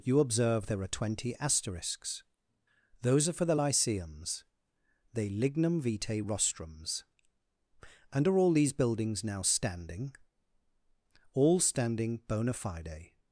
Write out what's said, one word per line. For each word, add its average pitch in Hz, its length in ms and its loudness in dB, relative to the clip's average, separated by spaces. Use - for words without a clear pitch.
You 127 160 4
observe 117 460 2
there 101 160 -4
are 95 60 -6
twenty 113 480 -4
asterisks. - 880 -4
Those 143 280 4
are 170 40 -4
for 175 120 0
the 165 100 2
lyceums. 98 920 -2
They 104 160 -2
lignum 147 520 0
vitae 110 400 -2
rostrums." 82 840 -4
"And 147 160 2
are 190 100 4
all 185 140 6
these 147 200 6
buildings 110 520 0
now 101 180 -4
standing?" 90 720 -2
"All 160 280 4
standing 117 580 0
bona 113 260 0
fide." 82 600 -10